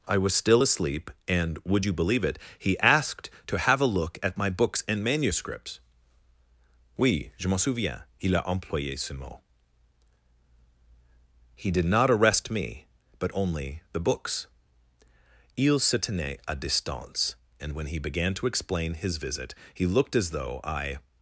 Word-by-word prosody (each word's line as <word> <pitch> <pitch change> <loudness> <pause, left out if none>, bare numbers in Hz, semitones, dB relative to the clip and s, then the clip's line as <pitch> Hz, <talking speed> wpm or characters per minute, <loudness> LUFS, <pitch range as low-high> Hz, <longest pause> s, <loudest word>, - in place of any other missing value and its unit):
I 100 - +2
was 95 0 +2
still 115 +6 +6
asleep, 80 - +1 0.2
and, 85 -4 0
would 100 +1 +2
you 100 - +1
believe 95 +9 +1
it, - - -1 0.2
he - - 0
asked - - +5 0.2
to - - -1
have 135 - +5
a 135 -4 +3
look 85 -3 -2
at 100 -1 -2
my 100 0 0
books 115 +6 +1
and 105 -1 -1
manuscripts! 135 - -1 1.2
Oui, - - +2
je 90 - -4
m'en 95 0 +2
souviens, 100 - 0 0.2
il 95 -1 +2
a 85 - +1
employé 80 -7 -4
ce - - -4
mot. 70 0 -12 2.2
He 95 - -3
did 90 -1 +2
not 120 +9 +5
arrest 110 0 +5
me, 105 -3 -5 0.3
but - - -3
only 80 -6 -3
the 85 - -4
books. 85 - -1 1.1
Il 145 +2 +4
se 120 -1 +5
tenait 85 - -3
à - - -4
distance, - - -1 0.2
and 75 +1 -8
when 75 -1 -7
he 80 - -5
began 90 +5 -2
to 110 - -3
explain 85 -8 -1
his 85 +1 -3
visit 65 -4 -6 0.2
he 90 - -1
looked 130 +12 +2
as 105 -9 +2
though - - -6
I. 70 -3 -5
95 Hz, 160 wpm, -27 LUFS, 80-110 Hz, 2.2 s, still